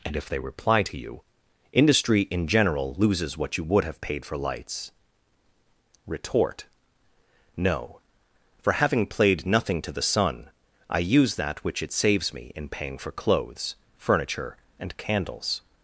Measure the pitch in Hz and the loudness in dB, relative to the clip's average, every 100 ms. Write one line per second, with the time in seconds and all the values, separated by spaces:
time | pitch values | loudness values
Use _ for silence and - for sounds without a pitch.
0 | 80 76 - 69 65 - - 110 95 69 | -4 -6 -4 -6 -6 -4 2 2 2 -8
1 | 82 123 _ _ _ _ _ 120 151 139 | -10 -14 _ _ _ _ _ 4 6 4
2 | - 107 98 90 80 110 101 73 67 82 | 4 2 2 -2 2 4 4 2 -4 2
3 | 104 92 78 76 71 - 80 101 78 - | 2 2 -2 -4 -4 -4 2 2 2 -8
4 | - 71 - 73 69 62 - - - _ | -6 -6 -6 -4 -4 -6 -10 -12 -12 _
5 | _ _ _ _ _ _ _ _ _ _ | _ _ _ _ _ _ _ _ _ _
6 | - 78 - 123 78 - - _ _ _ | -10 -10 -2 0 0 -2 -20 _ _ _
7 | _ _ _ _ _ - 92 73 60 - | _ _ _ _ _ 0 0 0 -6 -18
8 | _ _ _ _ _ _ - - 147 127 | _ _ _ _ _ _ 0 2 2 2
9 | 101 - 104 87 92 104 - 85 80 71 | 0 4 4 4 2 0 2 -4 -4 -4
10 | - 107 90 60 - _ _ _ - - | 0 2 2 -2 -14 _ _ _ -4 -2
11 | 87 139 123 - 73 - 90 - 78 - | 4 4 4 0 -4 -4 -4 -4 -6 0
12 | 107 101 - 62 58 - 73 - 69 67 | 2 2 0 -10 -12 -10 -10 -8 -8 -8
13 | 73 - - 85 60 60 - - _ _ | -10 -4 2 2 0 -10 -12 -12 _ _
14 | - 92 67 - 62 - _ _ 92 - | 0 0 0 -6 -8 -12 _ _ -10 -8
15 | - 104 87 57 - - _ _ | -2 -2 -2 -8 -8 -8 _ _